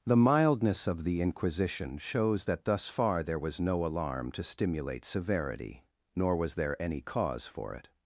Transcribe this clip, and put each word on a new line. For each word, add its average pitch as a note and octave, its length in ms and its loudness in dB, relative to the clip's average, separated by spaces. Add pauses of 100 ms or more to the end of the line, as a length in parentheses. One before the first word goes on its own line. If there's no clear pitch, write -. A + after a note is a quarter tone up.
The A#2+ 140 4
mildness B2 680 4
of E2 160 -2
the F2 180 0
Inquisition F2 760 -2
shows A2 480 0
that - 180 -2
thus G#2 240 0
far G2 380 0
there D#2+ 160 -2
was D2+ 200 -4
no F2+ 240 2
alarm D2 500 -2
to F#2+ 100 -6
stimulate D2 640 -4
severity, C#2 800 -4 (300)
nor F2+ 220 2
was E2 160 -2
there D2 260 -2
any E2 220 -4
cause C#2+ 460 -4
for G1+ 260 -10
it. - 160 -14 (180)